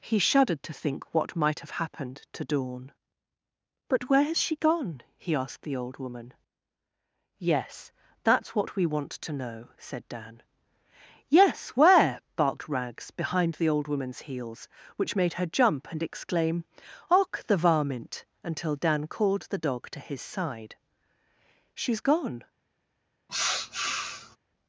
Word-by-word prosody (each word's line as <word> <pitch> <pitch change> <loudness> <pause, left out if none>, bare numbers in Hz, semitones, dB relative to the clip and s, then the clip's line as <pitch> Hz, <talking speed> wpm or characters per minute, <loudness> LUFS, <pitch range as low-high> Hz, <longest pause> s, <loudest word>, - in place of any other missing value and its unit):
He 220 - 0
shuddered 205 - +4
to 155 - -8
think 140 -2 -5
what 160 +2 0
might 155 -2 +1
have - - -7
happened 140 -5 -7
to - - -6
Dawn. 130 -2 -4 1.0
"But 250 -2 0
where 275 +1 +7
has 320 +3 0
she 315 - +1
gone?" 305 - +1
he 165 -4 -2
asked 130 -1 -4
the 145 -3 -5
old 125 +1 -6
woman. 125 -2 -9 1.0
"Yes, - - -2 0.3
that's - - +3
what - - -1
we 185 -4 +2
want 150 -2 -3
to 155 - -7
know," 120 -4 -7
said 125 -3 -10
Dan. 115 0 -12 0.9
"Yes, 370 +5 +6
where!" 325 +5 +7 0.2
barked 145 0 0
Rags 125 -5 -5
behind 175 -3 0
the 165 0 +1
old 150 -1 0
woman's 135 -3 -4
heels, 125 -5 -9 0.3
which - - -2
made 180 -2 +2
her 180 0 -2
jump 165 - +2
and 160 -1 -6
exclaim, 165 0 -1 0.5
"Och, 375 +1 +4
the 205 - +5
varmint!" 150 -8 +1 0.2
until 160 -2 -3
Dan 155 -1 0
called 200 -2 0
the 190 -5 -4
dog 130 -4 -3
to - - -9
his 140 -1 -8
side. 130 - -6 1.0
"She's 230 -3 -1
gone. 280 - +1
155 Hz, 140 wpm, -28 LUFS, 130-195 Hz, 1.0 s, where